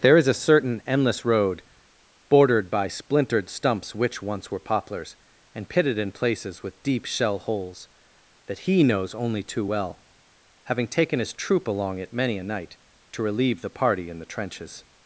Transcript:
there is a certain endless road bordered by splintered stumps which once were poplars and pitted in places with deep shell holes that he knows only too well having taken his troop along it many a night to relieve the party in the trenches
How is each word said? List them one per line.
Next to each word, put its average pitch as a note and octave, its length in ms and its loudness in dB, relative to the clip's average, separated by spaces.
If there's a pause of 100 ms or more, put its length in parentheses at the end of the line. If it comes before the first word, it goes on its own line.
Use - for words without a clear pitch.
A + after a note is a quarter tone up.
there C#3 160 8
is D3 100 4
a C3 60 2
certain C3+ 540 2
endless C3 380 0
road G2+ 360 2 (640)
bordered B2 440 6
by G2+ 160 -2
splintered A#2+ 640 -2
stumps A2+ 420 -4
which A#2+ 260 -2
once G2 300 -8
were F#2+ 100 -6
poplars G2 560 -4 (380)
and G#2+ 160 -10
pitted C#3 300 0
in G2+ 120 -4
places G#2 520 -4
with - 180 -10
deep C3 240 -2
shell G#2+ 320 -2
holes F#2+ 500 -6 (600)
that - 180 -10
he F#3 180 4
knows G2+ 320 4
only A2 300 -2
too G#2+ 220 -4
well G2 400 -4 (640)
having A#2+ 220 -2
taken D#3 320 0
his A2 140 -2
troop - 340 -2
along G2 300 -2
it F#2 160 -8
many A#2+ 240 -2
a F#2 60 -8
night F2+ 340 -8 (360)
to A#2 100 -4
relieve G#2+ 400 0
the G2 80 -6
party F#2 400 0
in E2 80 -10
the E2 80 -12
trenches - 580 -10 (200)